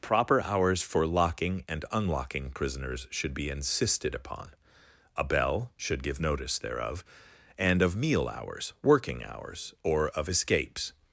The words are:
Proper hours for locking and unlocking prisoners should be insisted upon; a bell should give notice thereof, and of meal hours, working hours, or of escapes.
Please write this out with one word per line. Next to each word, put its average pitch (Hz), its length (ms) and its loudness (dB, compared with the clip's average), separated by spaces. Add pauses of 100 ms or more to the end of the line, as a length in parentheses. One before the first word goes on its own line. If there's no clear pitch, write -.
Proper 120 400 4
hours 92 400 4
for 80 260 2
locking 87 600 2
and 80 240 -6
unlocking 71 600 -2
prisoners 65 600 -6
should - 220 -4
be 71 160 -4
insisted - 640 0
upon; - 380 -10 (640)
a - 80 -2
bell 71 540 0
should 69 260 -4
give 71 160 -4
notice 73 400 0
thereof, 60 440 -6 (540)
and 92 240 4
of 90 140 4
meal 110 320 2
hours, 53 460 -8 (100)
working 123 400 4
hours, - 500 -10 (100)
or 78 260 4
of 78 220 -2
escapes. - 640 0 (200)